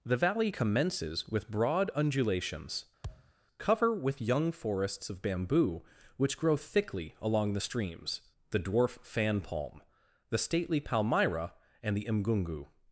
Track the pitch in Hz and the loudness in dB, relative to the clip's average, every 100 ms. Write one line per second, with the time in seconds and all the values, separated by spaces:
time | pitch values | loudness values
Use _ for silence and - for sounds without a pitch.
0 | 113 127 175 220 220 - 110 110 175 - | 0 2 2 2 0 2 2 2 0 -2
1 | 78 82 - 110 - 107 117 170 196 147 | -4 -6 -2 -2 0 0 2 2 0 2
2 | 151 135 110 92 - 76 - - - _ | 2 2 2 2 -2 -8 -8 -10 -10 _
3 | - - _ _ _ - - 220 233 214 | -12 -12 _ _ _ -6 0 2 2 2
4 | 131 135 113 131 165 - 113 98 98 - | -2 -2 0 2 0 -2 -2 0 -2 -4
5 | - 95 101 92 92 156 120 80 - - | -10 -6 -4 -2 2 2 2 -2 -12 -20
6 | - - 135 - 160 147 - 208 202 95 | -20 -2 -2 0 0 0 2 -2 0 -8
7 | 78 - 110 110 104 101 - 123 95 82 | -8 -4 0 2 2 -2 -2 -4 -4 -6
8 | - - - _ _ 104 87 110 123 - | -10 -10 -12 _ _ -2 2 2 2 0
9 | - - 107 104 85 80 67 73 - _ | -6 -2 2 0 -2 -6 -6 -10 -20 _
10 | _ _ _ 117 - 165 175 156 - 117 | _ _ _ -4 0 -2 0 -2 0 0
11 | 107 170 170 82 85 - _ _ 107 104 | 2 2 2 0 -6 -10 _ _ -2 0
12 | 107 107 101 110 85 76 71 _ _ | 0 0 2 0 0 -4 -8 _ _